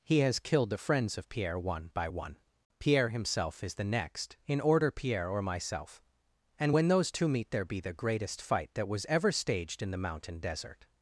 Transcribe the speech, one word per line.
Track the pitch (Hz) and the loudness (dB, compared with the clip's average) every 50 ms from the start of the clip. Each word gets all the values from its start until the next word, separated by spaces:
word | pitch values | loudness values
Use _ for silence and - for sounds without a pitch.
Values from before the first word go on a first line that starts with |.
| _ | _
He | - 160 151 | 4 4 6
has | 139 131 117 - | 6 4 2 0
killed | _ - 165 147 123 104 | _ 2 2 2 4 2
the | 104 | -2
friends | 95 - - 151 135 117 104 - | -4 0 0 2 2 2 0 -2
of | 107 - _ | -6 -8 _
Pierre | - 117 98 85 85 90 | -6 -4 -2 -2 -2 -2
one | 87 92 85 80 82 82 _ | -2 -2 -2 -2 -6 -4 _
by | 87 85 | -2 -2
one; | 82 87 85 80 76 73 _ _ _ _ _ _ _ _ _ | -2 -4 -6 -8 -8 -12 _ _ _ _ _ _ _ _ _
Pierre | - 147 143 139 123 117 | 2 4 4 4 4 2
himself | 110 117 104 - - - 85 80 - - | 0 -4 -4 -2 0 0 -2 -2 -4 -6
is | - 90 - | -10 -8 -4
the | - 101 | -4 -2
next | 101 113 117 120 147 _ - - - - _ _ | 0 0 0 -2 -4 _ -12 -12 -12 -14 _ _
in | - 143 143 | -2 -2 2
order | 127 151 156 160 156 143 | 4 4 4 4 4 0
Pierre | - - - 127 113 95 87 | -2 -2 -2 -2 0 0 -2
or | 90 98 104 | -2 -2 -2
myself. | 101 98 87 85 - - 90 78 73 - - - _ _ _ _ _ _ _ _ _ _ _ | -2 -2 -2 -4 -4 -4 -6 -6 -6 -10 -18 -20 _ _ _ _ _ _ _ _ _ _ _
And | - 147 147 | -2 2 4
when | 147 160 165 | 4 4 6
those | 170 185 185 175 - | 6 6 4 4 2
two | - - 170 | 0 0 2
meet | 156 135 120 110 _ | 2 2 0 0 _
there | - 107 95 | -2 -2 -2
be | - 104 95 | -2 -4 -4
the | 87 95 87 | -4 -6 -8
greatest | - - 113 110 107 104 92 - - | -2 0 0 0 0 -2 -4 -6 -10
fight | - - 120 90 80 - _ | -2 0 0 0 0 -2 _
that | 120 104 | -4 -2
was | 98 104 101 - | -2 -2 -4 -2
ever | - 156 165 180 214 | 0 0 2 2 2
staged | 170 - - - 117 90 85 - - - | 0 0 0 0 0 0 -2 -6 -6 -6
in | 110 98 | -4 -4
the | 92 | -2
mountain | 92 95 87 80 78 - - 85 82 | -2 -2 -4 -4 -6 -8 -10 -10 -6
desert." | 80 87 78 - - 120 120 _ - _ _ _ | -4 -4 -4 -6 -8 -12 -16 _ -20 _ _ _